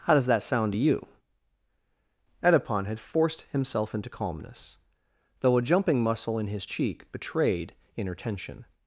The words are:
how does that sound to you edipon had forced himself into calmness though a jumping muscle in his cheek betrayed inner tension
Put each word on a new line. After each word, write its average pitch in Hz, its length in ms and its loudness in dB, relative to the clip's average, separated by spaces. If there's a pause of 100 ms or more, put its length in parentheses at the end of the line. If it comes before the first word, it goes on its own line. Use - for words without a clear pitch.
how 170 80 4
does 139 120 4
that 117 180 2
sound 110 300 0
to 101 40 -2
you 131 300 2 (1400)
edipon 120 440 4
had 110 140 -4
forced - 420 0 (100)
himself 127 420 -2
into 107 140 -4
calmness - 720 -10 (600)
though 123 180 4
a 123 40 4
jumping 147 400 2
muscle 113 360 0
in 107 100 -2
his 101 180 -6
cheek - 460 -4
betrayed 107 640 -2 (220)
inner 95 180 -4
tension 107 520 -8 (220)